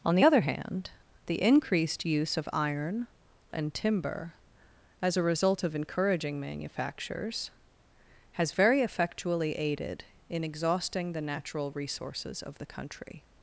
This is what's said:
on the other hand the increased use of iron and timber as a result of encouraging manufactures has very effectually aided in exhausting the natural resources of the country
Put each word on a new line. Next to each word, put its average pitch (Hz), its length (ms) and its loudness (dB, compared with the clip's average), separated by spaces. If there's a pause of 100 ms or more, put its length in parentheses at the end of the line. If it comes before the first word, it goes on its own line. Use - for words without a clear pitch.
on 175 120 4
the 196 100 8
other 294 200 8
hand - 480 -4 (360)
the - 160 0
increased 196 600 4
use 156 320 0
of 156 160 -2
iron 151 560 -2 (440)
and 151 200 -2
timber 170 640 -2 (640)
as 180 140 2
a 180 80 4
result 170 400 2
of 156 140 -2
encouraging 151 640 0
manufactures 147 1080 -6 (840)
has 165 180 0
very 240 300 6
effectually 170 720 -2
aided 151 500 -4 (260)
in 165 140 -4
exhausting 165 720 -2
the 160 80 -4
natural 147 500 -4
resources - 720 -8
of - 160 -12
the - 60 -10
country - 580 -12 (200)